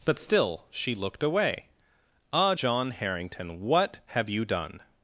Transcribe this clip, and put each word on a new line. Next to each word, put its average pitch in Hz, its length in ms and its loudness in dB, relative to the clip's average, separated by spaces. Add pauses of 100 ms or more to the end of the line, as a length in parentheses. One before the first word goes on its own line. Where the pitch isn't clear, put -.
But 151 140 2
still 113 520 0
she - 240 -4
looked 98 280 -4
away. 156 420 0 (680)
Ah, 190 220 4
John 127 400 0
Harrington, 90 720 -4
what 160 440 2
have 113 220 0
you 107 160 0
done? 85 360 -2 (240)